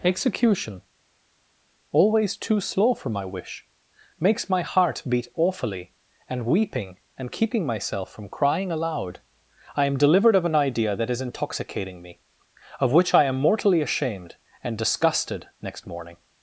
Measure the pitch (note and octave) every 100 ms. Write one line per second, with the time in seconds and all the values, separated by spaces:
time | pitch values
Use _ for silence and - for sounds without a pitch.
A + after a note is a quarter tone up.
0 | F3 F#3 B3+ - A#3 G#3 - F#2+ _ _
1 | _ _ _ _ _ _ _ _ _ D3
2 | G#3 A3 G#3 - - G#3+ - - E3+ -
3 | - G2+ F#2+ F#2 - - _ _ _ _
4 | _ _ F3 G#3+ - F#3 D#3+ F#3 F3 B2
5 | B2+ B2 - - F3 F3+ A2+ F#2+ F2+ _
6 | _ _ _ B2+ A#2 F3+ G#3+ B2 F#2+ F#2
7 | _ - B2 - A3 A3+ D3+ A2 - G2+
8 | F#2+ - G#2 - C#3+ E3 F#3+ D#3+ E3 D3
9 | F#2 E2 _ _ _ _ - - C#3+ C#3
10 | C#3+ F3+ A3+ G3 E3 D#3 C#3 A2+ G#2+ G2+
11 | A#2 A#2+ B2+ - - - - - F#2+ F2+
12 | F2 F2+ _ _ _ _ - - B2+ D3
13 | F3+ F3 C#3 C3 D3 G#3 G#3 E3+ C#3 -
14 | C3+ G2 F2 - _ _ A#2+ A2 A2 -
15 | D#3+ - - F#2+ - _ G2+ - - F2
16 | E2+ E2+ _ _